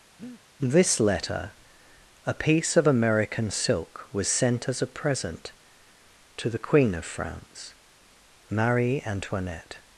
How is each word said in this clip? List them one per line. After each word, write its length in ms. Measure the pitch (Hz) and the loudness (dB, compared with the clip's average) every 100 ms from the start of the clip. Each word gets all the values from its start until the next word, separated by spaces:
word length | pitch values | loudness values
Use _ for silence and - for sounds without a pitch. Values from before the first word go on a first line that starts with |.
| _ - 240 233 _ _ | _ -18 -18 -18 _ _
this 380 | 131 156 185 - | 2 4 4 4
letter 520 | 104 90 - 92 95 - - - - - - - - | 2 2 -2 -6 -8 -14 -20 -20 -20 -20 -20 -10 -8
a 80 | |
piece 420 | - 156 160 - 180 | -2 2 2 4 4
of 100 | |
American 640 | 151 123 113 107 107 - 107 | 4 4 4 2 0 -2 -4
silk 600 | - - 95 82 - - | -2 0 -2 -2 -16 -8
was 160 | 104 92 | -4 -2
sent 400 | - 127 120 - | 0 0 0 -2
as 140 | 127 | -4
a 60 | 131 | -6
present 680 | - 151 131 92 80 - - - - - _ - - - | -4 -4 -2 -4 -10 -14 -20 -20 -20 -20 _ -20 -20 -20
to 140 | - 123 | -8 -6
the 100 | 110 | -6
queen 340 | - 151 123 | 2 4 4
of 100 | 85 | 0
France, 720 | - - 82 80 - - - - _ _ - - _ - - | -6 -8 -8 -8 -14 -18 -20 -20 _ _ -20 -20 _ -20 -4
Marie 520 | 104 117 123 123 143 | 0 2 2 2 -2
Antoinette. 760 | 110 98 - 101 92 82 - - - | -4 -6 -4 -4 -4 -8 -14 -20 -20